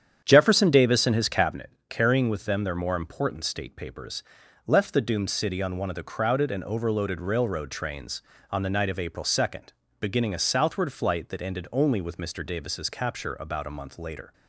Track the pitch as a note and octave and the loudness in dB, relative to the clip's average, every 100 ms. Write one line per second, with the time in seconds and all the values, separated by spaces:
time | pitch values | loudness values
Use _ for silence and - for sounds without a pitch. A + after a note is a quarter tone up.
0 | _ _ - C#3 D3+ G3+ F#3+ C#3 B2 - | _ _ 8 10 10 6 8 8 6 4
1 | B2+ A2 A2 - E2 D2 - _ _ - | 4 2 2 2 2 0 -16 _ _ 0
2 | A2+ C3 A#2+ G2+ - G2 G2+ F2 F2+ F2 | 2 2 0 -2 -2 -2 0 -2 -2 -2
3 | E2 - C#3 D#2+ - - B1+ - D2 - | -4 -4 -6 -4 -6 -6 -10 -10 -12 -12
4 | A#1+ - _ - - _ - D#3 G3+ C#3+ | -12 -12 _ -20 -20 _ 2 2 4 0
5 | A2+ G#2+ G2 - G#2 F#2 F#2+ F2+ F#2+ F2 | 2 0 0 -2 -4 -2 -4 -4 -4 -6
6 | D#2 - A2 C3 C#3+ G2 - A2+ A#2 G#2+ | -10 -2 0 0 0 -2 -4 -2 0 0
7 | G2+ F2 F2+ A2+ A#2 E2+ C#2+ - D#2 D2 | -2 -4 -2 0 0 -2 -6 -8 -8 -8
8 | A#1+ - _ - _ G2 G2 G2+ G2+ F#2 | -10 -12 _ -20 _ -2 0 0 0 -2
9 | E2+ - - - A#2 - - _ _ _ | -6 -6 -4 0 -2 -4 -16 _ _ _
10 | G#2 A#2 A#2 F2 - B2+ D#3 - E3 - | -2 0 -2 -2 -2 0 0 0 -4 0
11 | G#2+ F2 - F2 F#2 F#2 F2 C3 D3+ A2 | 0 0 -4 -8 -4 -6 -4 0 2 2
12 | E2+ E2 E2+ - D#2+ E2+ D2+ - D#2 - | -2 -6 -8 -8 -6 -6 -6 -8 -8 -4
13 | B2 - D#2 - D#2+ D#2 D2 D2 C#2+ - | -6 -4 -8 -8 -6 -6 -6 -8 -10 -10
14 | E2 D#2+ - _ | -10 -10 -14 _